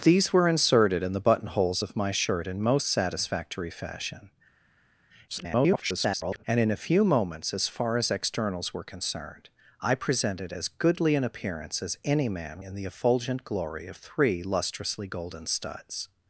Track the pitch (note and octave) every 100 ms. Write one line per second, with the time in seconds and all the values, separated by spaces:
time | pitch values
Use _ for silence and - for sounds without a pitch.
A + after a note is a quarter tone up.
0 | - F#3 - F3+ F3 E3 - B2 G#2 F2+
1 | F#2 F#2+ A2+ A2 - G#2+ F2+ F2+ G#2 -
2 | G2 F#2+ - F2+ F2 F#2 A2 C#3 - -
3 | F2+ F#2 - F2 E2 - E2+ - E2 E2+
4 | - - - _ _ _ _ _ _ _
5 | _ - - - F2 A2+ D3 - - F#2
6 | A2+ F#2+ F2+ - - A#2 A2 G2+ - E3+
7 | G#3+ C3+ F#2 D#2+ - G2 - - A#2 A#2
8 | A2+ G2+ - - G#2+ F2+ F2+ F2 - F2+
9 | - - D2+ - - _ - _ G2 B2+
10 | - B2+ A2+ F#2 F#2 F2+ - _ E3 E3+
11 | D#3+ D3 B2 - G2+ D#2+ D#2 - F#2 -
12 | C#3+ D3 B2 F2+ D#2 D#2+ F#2+ G2 F#2+ -
13 | B2 B2 A#2+ B2+ - G2+ D#2+ D#2+ F2 E2+
14 | - - C3+ F2+ F#2 F#2+ - - - -
15 | G2 F#2 F2 E2 E2 - D#2 - - -
16 | - _